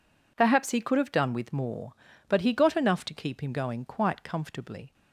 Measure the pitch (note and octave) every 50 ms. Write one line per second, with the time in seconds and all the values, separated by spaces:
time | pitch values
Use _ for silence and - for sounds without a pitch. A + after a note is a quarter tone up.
0 | _ _ _ _ _ _ _ - A#3 A3 C4 C4+ C4+ - - A#3+ A3 - B3+ C#4
1 | C#4 - - D3+ C#3 B2+ A#2+ A#2+ A#2+ - - C#3 C3 A#2+ G#2+ G2+ G2+ B2+ - _
2 | - - - - _ _ G3+ F#3+ F3 B3 A#3 - D4 D#4+ - E4 C#4 G#3 F3+ -
3 | - - D#3 - - D3 B2 - D3 C#3 A#2+ C#3+ C3 B2 A#2 A#2 B2+ - - -
4 | G#3+ F#3+ - - _ - - E3 D3+ - - - B2 - A2 - - C#3 _ _
5 | _ _